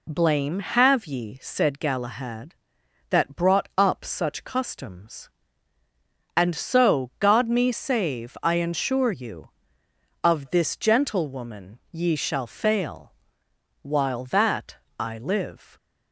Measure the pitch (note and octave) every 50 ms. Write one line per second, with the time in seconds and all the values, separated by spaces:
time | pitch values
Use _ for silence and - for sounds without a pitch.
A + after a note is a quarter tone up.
0 | _ - D3 - E3+ D#3+ D3+ D3 C#3 C#3+ E3+ G3 F#3 - - A#3+ B3+ C4+ C#4 A#3
1 | - D#3 C#3 B2 A#2 G#2 B2 - - - - - F3+ D3 C#3+ - - D3 C3 B2+
2 | B2 B2 G2+ A2+ C3+ B2 A2+ A2 A#2+ E3+ _ _ _ _ _ _ _ _ _ _
3 | _ _ - E3+ - - - - F3 F#3 F#3+ G3 - - _ - G3+ F#3 B2+ _
4 | - - - - - D3+ - - _ - - B3+ B3 - - - - A2 F#2 F2+
5 | G2+ A2 - - - - _ _ _ _ _ _ _ _ _ _ _ _ _ _
6 | _ _ _ _ _ _ _ E3+ F3 F3 D#3+ - - - - B3+ B3+ A3 E3 C3+
7 | C3 A#2+ _ _ - G3+ G#3+ A#3 B3 A3+ A#3 A#3+ B3 B3+ A#3 - - - B3+ A3+
8 | G3 D#3 C3 A#2+ A#2 A#2+ - - - E3 E3+ F3 E3+ E3+ E3+ - - - C4 C4+
9 | C4 A#3+ F3+ A#2+ A#2+ A#2 F#2 D#2+ C#2 - _ _ _ _ _ _ _ _ _ _
10 | _ _ _ _ - E3+ E3+ D3+ C#3 - - F3 D#3+ - - _ - G#3+ G#3+ B3+
11 | C#4+ - - F#3+ D#3+ C#3 B2+ C3+ A#2+ A#2+ A2 G2+ F#2 F#2 G#2+ - _ _ - E3
12 | E3+ F3 D#3+ D3 - - D#3+ C#3 B2 - - - - G#3+ A3 G#3 F3 A#2+ E2 D2+
13 | D2 - _ _ _ _ _ _ _ _ _ _ _ _ _ _ _ C#3 D3 D3
14 | C#3 C3+ B2+ A#2+ B2+ B2+ - G3 A3+ G#3+ C#3+ G#2+ - - - _ _ _ _ -
15 | A2 A2+ A2+ A2+ A#2 D#3 G3+ G#3+ D#3+ F#2+ F2 - - - - _ _ _ _ _
16 | _ _